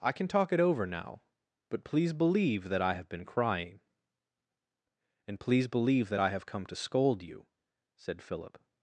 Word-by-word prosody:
I - - +2
can 190 - -3
talk 195 0 +2
it 175 - +3
over 175 - +4
now; 85 -2 -9 0.5
but - - -5
please 165 +3 +1
believe 165 - +2
that 95 -1 0
I 95 0 +2
have 90 +1 -11
been 85 +1 -10
crying." 100 -7 -1 1.5
"And 100 -1 -9
please 125 +1 +3
believe 120 -1 +2
that 100 -2 0
I 95 0 +4
have 95 -1 -5
come 100 -2 -8
to - - -11
scold 130 -7 +1
you," 85 - -15 0.5
said - - -9
Philip. - - -10
115 Hz, 175 wpm, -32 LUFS, 95-155 Hz, 1.5 s, over